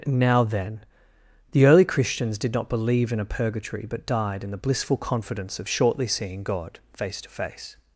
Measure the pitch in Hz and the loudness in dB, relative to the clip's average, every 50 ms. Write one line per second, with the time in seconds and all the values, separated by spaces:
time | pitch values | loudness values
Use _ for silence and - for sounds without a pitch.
0 | - 147 135 127 127 123 120 123 120 107 110 101 92 104 110 110 - _ _ _ | -2 0 2 4 4 6 6 4 4 2 0 -4 -4 -6 -10 -12 -16 _ _ _
1 | _ _ _ _ _ _ _ _ _ _ - 143 135 139 151 180 185 185 - 143 | _ _ _ _ _ _ _ _ _ _ 4 6 8 10 10 8 8 6 2 -2
2 | 120 - - - 127 110 107 104 - 123 120 120 - - 123 113 110 120 123 123 | 0 -2 -2 -4 -4 -4 -4 -4 -4 -2 -2 -4 -4 -2 -4 -2 0 0 2 2
3 | 120 113 123 110 101 - - - 117 113 107 110 - - - 101 110 110 - - | 2 0 0 -4 -4 -4 -4 -2 -2 -2 -2 -6 -8 -8 -10 -10 -8 -8 -10 -10
4 | - - 127 113 107 101 98 98 104 101 101 98 - 131 131 - - - 143 - | -4 -4 -2 -2 -2 -4 -4 -6 -8 -8 -10 -6 -2 -2 -2 -2 0 -2 -2 -2
5 | - - 127 117 107 - 113 101 95 92 - - 101 - - - 135 120 - 139 | 0 -2 -2 -4 -2 -4 -8 -8 -8 -8 -10 -10 -8 -6 0 2 2 2 4 2
6 | 131 110 - - 110 92 92 98 98 107 101 90 82 85 - - _ _ - - | -2 -4 -2 -6 -6 -8 -8 -8 -4 -4 -4 -4 -6 -10 -16 -20 _ _ -10 -8
7 | 107 95 - - - - - - 98 85 - - - - - _ _ _ _ | -8 -8 -8 -10 -14 -16 -8 -8 -8 -8 -8 -14 -18 -18 -20 _ _ _ _